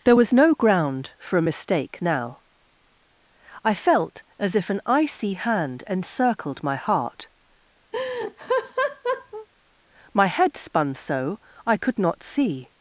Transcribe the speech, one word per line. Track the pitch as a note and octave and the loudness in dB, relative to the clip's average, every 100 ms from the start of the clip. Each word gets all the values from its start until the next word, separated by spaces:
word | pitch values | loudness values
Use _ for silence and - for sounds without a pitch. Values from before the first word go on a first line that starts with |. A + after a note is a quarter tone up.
There | - | 6
was | A#3+ A#3 | 6 6
no | B3 D#4+ D4+ | 6 6 4
ground | A3+ F#3 D3 C3 C3 - | 4 4 2 -4 -8 -16
for | - F#3 | -2 2
a | |
mistake | E3+ - - F3 A#2 - | 2 -2 -2 -2 -2 -4
now. | F3 C#3+ A#2+ - _ _ _ _ _ _ _ _ _ _ - - | -2 -2 -4 -12 _ _ _ _ _ _ _ _ _ _ -20 -4
I | A3 | -2
felt | G3+ - C4+ - - _ - | 0 4 4 2 -8 _ -6
as | G3+ | -2
if | G3 F#3 | 0 -2
an | G3 - | -4 0
icy | C4+ D4+ - G#3 F#3 | 0 0 -2 -4 -4
hand | A#3 G#3+ C#3+ B2+ - | -2 -2 -2 -6 -6
encircled | F3+ F3+ - B3+ A3 D3 C3+ | -6 -4 0 0 0 -6 -6
my | C#3+ C3+ | -4 -4
heart; | - F3+ A#2+ - - _ _ _ _ _ _ A#4+ C5 B4 A4+ - - B4+ A4+ - C5+ C#5+ B4 B4+ - G#4+ G#4+ _ _ _ _ _ - | 0 0 -2 -8 -20 _ _ _ _ _ _ -6 -6 -6 -8 -10 -2 -2 -2 -4 -4 -2 -4 -4 -8 -16 -16 _ _ _ _ _ -4
my | G3+ F#3+ | 0 0
head | E3+ F#4 - | 2 0 0
spun | - E3 C#3+ C3 | -4 -2 -2 -4
so | - C#3 C3 G#3 _ - | -6 -4 -4 -6 _ -10
I | - G#3+ | -2 0
could | - A3+ | 0 0
not | F3 - | 0 -2
see. | - - C4 C3+ B2 _ | -6 -2 0 -2 -10 _